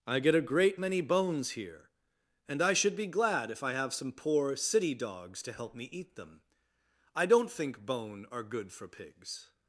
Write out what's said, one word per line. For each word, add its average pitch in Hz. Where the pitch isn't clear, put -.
I 123
get 151
a 165
great 185
many 185
bones 170
here, 85
and 147
I 190
should 190
be 214
glad 175
if -
I 131
have 131
some 135
poor, 143
city 180
dogs 95
to 123
help 113
me 120
eat 175
them. 80
I 170
don't 233
think 117
bone 107
are 120
good 107
for 98
pigs. -